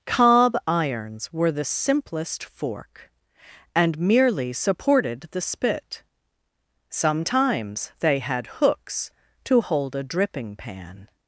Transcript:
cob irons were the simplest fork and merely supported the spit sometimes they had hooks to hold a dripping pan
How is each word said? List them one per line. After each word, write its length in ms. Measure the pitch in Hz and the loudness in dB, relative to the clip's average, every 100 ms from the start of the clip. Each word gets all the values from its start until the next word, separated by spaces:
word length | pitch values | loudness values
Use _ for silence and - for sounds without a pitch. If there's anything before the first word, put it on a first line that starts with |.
cob 520 | - - 240 240 247 226 - | -4 4 6 8 4 2 0
irons 640 | 170 151 120 110 110 - | 0 0 -2 -6 -10 -8
were 200 | 165 170 | 0 0
the 140 | 147 | 0
simplest 800 | 147 - - 285 - 156 160 - | -4 -2 0 0 -2 -6 -6 -8
fork 680 | - _ 139 101 - - - _ _ _ - - _ | -12 _ -6 -6 -12 -20 -20 _ _ _ -20 -20 _
and 240 | 170 170 156 | 2 2 2
merely 540 | 180 233 262 147 127 | 2 4 4 0 -4
supported 760 | 123 - - - 277 147 120 - | -2 -2 0 2 2 2 -6 -8
the 100 | 185 | -8
spit 600 | - - 240 107 _ - _ _ _ _ _ _ _ _ _ | -8 -4 -2 -2 _ -18 _ _ _ _ _ _ _ _ _
sometimes 1000 | - 156 156 160 262 269 160 104 104 - _ | -2 0 0 0 0 2 0 -4 -8 -12 _
they 200 | 165 139 | 0 0
had 280 | 117 123 117 | -2 -4 -6
hooks 640 | - 269 - - - - _ _ _ | 0 0 0 -8 -10 -10 _ _ _
to 160 | - 247 | 2 2
hold 340 | - 151 139 | 2 -2 -2
a 80 | 139 | -6
dripping 520 | 135 175 196 143 113 | -4 -2 -2 -4 -8
pan 540 | 104 127 95 90 95 98 _ | -10 -12 -12 -12 -16 -18 _